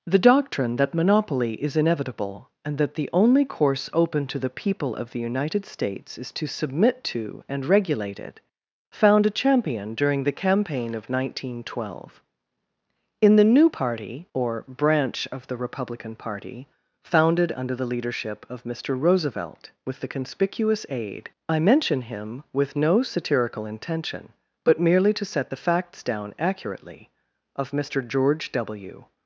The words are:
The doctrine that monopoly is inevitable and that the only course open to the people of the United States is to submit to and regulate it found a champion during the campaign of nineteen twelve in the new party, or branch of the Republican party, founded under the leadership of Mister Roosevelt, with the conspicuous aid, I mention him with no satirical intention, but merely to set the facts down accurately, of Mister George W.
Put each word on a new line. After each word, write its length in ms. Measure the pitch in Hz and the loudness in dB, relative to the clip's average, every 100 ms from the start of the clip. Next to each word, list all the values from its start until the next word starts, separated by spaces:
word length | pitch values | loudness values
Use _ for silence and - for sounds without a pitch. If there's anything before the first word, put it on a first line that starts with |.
| - | 2
The 120 | 185 | 4
doctrine 580 | 247 269 277 - 120 123 | 6 4 2 -2 -2 2
that 180 | 139 | 0
monopoly 680 | 165 175 208 214 131 117 113 | 2 4 4 2 -2 -2 -2
is 160 | 147 151 | -2 2
inevitable 720 | 160 160 131 - 101 98 - _ | 2 0 -2 -4 -6 -6 -16 _
and 140 | 147 143 | -8 -2
that 160 | 147 | -2
the 140 | - 151 | -2 -2
only 320 | 180 226 269 | 4 4 4
course 420 | 277 - 143 135 - | 2 2 2 2 -2
open 320 | - 170 151 139 | 0 0 0 -2
to 120 | 135 | -4
the 100 | 127 | -4
people 460 | - 202 196 135 | -2 -4 -2 -4
of 160 | - 117 | -4 -6
the 80 | 120 | -6
United 440 | 117 127 147 202 | -4 -2 -2 -2
States 540 | - - 107 98 - - | -6 -4 -4 -4 -12 -14
is 140 | - | -12
to 160 | - 147 | -8 -8
submit 560 | - 143 139 226 - | -4 -4 2 2 2
to 400 | - 117 107 110 - | -6 -6 -6 -10 -8
and 200 | 139 135 | -6 2
regulate 520 | 202 180 127 101 - | 2 2 -2 -4 -8
it 200 | 52 - _ _ _ _ _ | -12 -16 _ _ _ _ _
found 380 | - 214 214 208 | 4 6 6 4
a 100 | 208 | 2
champion 560 | 269 262 175 110 104 | 2 2 2 -4 -6
during 300 | 113 143 143 | 0 0 2
the 80 | 135 | 0
campaign 640 | 139 190 196 202 139 117 | 0 2 2 2 -2 -4
of 120 | 113 - | -6 -4
nineteen 560 | 127 131 - 131 120 | -2 -2 -6 -8 -8
twelve 600 | 117 - 107 - - _ _ _ _ _ _ _ _ _ _ _ | -8 -8 -6 -8 -14 _ _ _ _ _ _ _ _ _ _ _
in 140 | 208 | 6
the 80 | 208 | 8
new 260 | 208 254 320 | 8 6 6
party, 580 | - 127 113 104 127 180 | 2 -4 -4 -8 -12 -8
or 320 | 135 120 113 - | -4 -2 -4 -10
branch 580 | 127 151 156 135 - - | -2 2 2 0 -4 -10
of 140 | 131 - | -10 -8
the 100 | 120 | -8
Republican 580 | 123 - 123 117 113 113 | -6 -6 -8 -8 -10 -10
party, 500 | 117 101 95 110 135 _ _ _ | -8 -8 -10 -14 -16 _ _ _
founded 480 | - 160 160 170 170 | 0 4 4 2 0
under 240 | - 127 123 | -2 -6 -4
the 100 | 127 | -4
leadership 600 | 120 120 117 110 104 - | -4 -4 -6 -8 -10 -12
of 160 | 127 | -12
Mister 320 | 120 120 - 131 | -8 -8 -4 0
Roosevelt, 760 | 160 185 156 104 82 - - _ | 2 2 0 -6 -8 -12 -20 _
with 160 | - - | -10 -8
the 80 | - | -8
conspicuous 800 | 139 127 - 196 - 220 214 - | -6 -8 -2 -2 0 -2 -2 -4
aid, 420 | 127 104 104 - _ - | -6 -6 -10 -14 _ -2
I 100 | 160 | 2
mention 440 | 170 294 - 135 | 4 4 2 -2
him 420 | 113 104 107 123 - | -2 -8 -8 -12 -4
with 240 | 135 139 143 | -2 0 2
no 260 | 151 202 | 2 2
satirical 640 | 262 175 - 135 120 - 107 | 0 -6 0 0 0 -4 -8
intention, 640 | 110 - 165 160 - - _ _ _ | -10 -6 -6 -6 -12 -14 _ _ _
but 160 | - 156 | 2 4
merely 340 | 170 185 202 | 4 4 4
to 100 | 208 | 0
set 260 | 196 147 127 | -4 -4 -4
the 80 | 175 | -4
facts 460 | - 175 - - | 0 0 -2 -8
down 320 | - 107 104 - | -6 -4 -6 -4
accurately, 680 | 175 190 104 95 85 85 - _ _ _ _ | -4 -2 -8 -10 -12 -18 -20 _ _ _ _
of 180 | - 131 | -8 -4
Mister 300 | 143 143 139 | -4 -2 -4
George 500 | 120 135 135 156 - | -2 0 2 0 -4
W. 540 | 127 110 107 95 - - _ | -6 -6 -8 -12 -16 -20 _